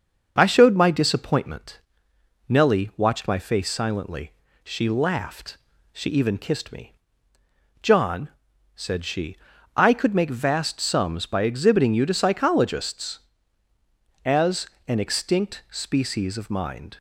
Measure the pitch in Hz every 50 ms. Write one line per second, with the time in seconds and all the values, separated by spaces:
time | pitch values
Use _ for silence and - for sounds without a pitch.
0 | _ _ _ _ _ _ _ - 170 196 - - 247 247 202 180 175 180 160 156
1 | 156 - - 143 - - 156 135 - - 76 - - - - - _ _ _ _
2 | _ _ _ _ _ _ _ _ _ - 120 139 156 143 110 95 98 104 _ -
3 | 104 110 113 - - - 98 92 - - 120 101 87 - - - 113 110 107 101
4 | 92 - 85 69 78 - _ _ _ _ _ _ _ - - - 117 110 110 123
5 | 147 180 180 123 101 90 - - - - - _ _ _ _ _ _ _ _ -
6 | - - 151 143 127 110 101 95 - - 156 - - - - - - - _ _
7 | _ _ _ _ _ _ _ _ _ _ _ _ _ _ _ _ - - 220 185
8 | 123 87 87 87 147 - _ _ _ _ _ _ _ _ _ - - - 92 87
9 | 87 - - 95 82 82 95 _ - - - - _ _ _ - 180 226 247 -
10 | - 240 202 185 170 151 127 120 143 139 143 160 156 - - - - - - 143
11 | 101 85 82 85 - - - 98 104 117 120 123 156 220 226 202 139 117 110 113
12 | 131 160 185 - - 190 196 - 269 311 359 262 127 - - 69 - - - -
13 | - - - - _ _ _ _ _ _ _ _ _ _ _ _ _ _ _ _
14 | _ _ _ _ _ 131 139 151 165 180 185 - - - _ _ _ - 123 110
15 | 101 - - - - - 180 180 202 196 - - _ _ - - - - - 135
16 | 127 - - 110 98 95 104 113 101 - 101 95 90 73 65 64 73 - - -